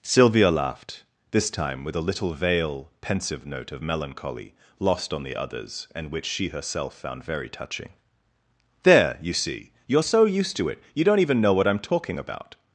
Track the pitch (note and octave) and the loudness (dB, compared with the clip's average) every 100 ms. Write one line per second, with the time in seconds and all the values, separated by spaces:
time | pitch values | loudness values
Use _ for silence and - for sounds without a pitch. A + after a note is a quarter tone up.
0 | - B2+ B2 A2 F#2+ D#2 C2+ - - - | 4 6 8 8 6 4 -2 -6 -16 -20
1 | _ _ _ A2 - - C#2+ C2 C#2+ D#2+ | _ _ _ -2 -2 -4 -4 -4 -6 -4
2 | E2 F#2 F#2+ D2 F2 F2 D#2+ C#2 C#2 _ | -4 -4 -6 -2 0 0 -2 -6 -12 _
3 | - G2 - D2 C#2 C2+ B1 C#2+ D#2+ D#2+ | -4 -4 -4 -8 -8 -10 -10 -10 -6 -4
4 | D2 C2+ C#2 B1 E2+ _ _ _ F#2+ F2 | -6 -8 -10 -10 -14 _ _ _ 0 0
5 | - D2+ C2+ G#1+ C2 A#1 G#1 - - - | -4 -8 -6 -8 -8 -10 -12 -14 -14 -12
6 | D#2 D#2+ - - F2+ D2 - E2+ C2+ - | -8 -8 -8 -6 -6 -6 -8 -6 -8 -10
7 | C2+ C2 D2+ D2+ A#1+ - C2 - - _ | -12 -10 -8 -8 -8 -12 -10 -10 -14 _
8 | _ _ _ _ _ _ _ _ F#3 D#3 | _ _ _ _ _ _ _ _ 6 8
9 | D2+ B1 E2 F2 E2+ A#1 - _ - C#3+ | 6 -2 -6 -4 -6 -8 -14 _ 0 0
10 | D#3+ A3+ A3 F#3+ F#3 - D#2+ - _ C#3+ | 2 4 4 2 -2 -2 -4 -4 _ 0
11 | E3 G#3 D#3 B2 G#2 F#2+ G2 G2+ - E3+ | 2 4 4 4 4 6 4 0 -2 -2
12 | - D#2 C2+ - - - _ | -2 -8 -8 -12 -14 -20 _